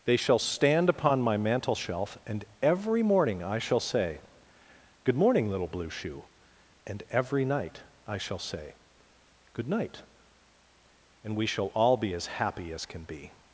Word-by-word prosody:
They 120 0 +5
shall 115 - +4
stand 155 +9 +4
upon 145 -6 +3
my 115 -3 +2
mantel 110 +5 +1
shelf, 95 +3 -5
and 105 -2 -6 0.2
every 220 +7 +3
morning 185 - +3
I 105 +5 -2
shall - - +1
say, - - -1 0.8
'Good 130 - +2
morning, 205 - +4
little 95 -3 -3
blue 85 -2 -7
shoe,' - - -9 0.6
and 105 -1 -9
every 130 +3 +1
night 140 +1 -3 0.2
I - - -5
shall - - -6
say, - - -8 0.8
'Good - - -6
night,' - - -3 1.2
and 110 0 -6
we 110 +1 0
shall 100 -2 -1
all 120 +3 +5
be 105 -5 -3
as 85 - -4
happy 85 -3 -4
as 80 +1 -7
can 85 -3 -13
be." 75 -3 -14
110 Hz, 160 wpm, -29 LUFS, 95-140 Hz, 1.2 s, They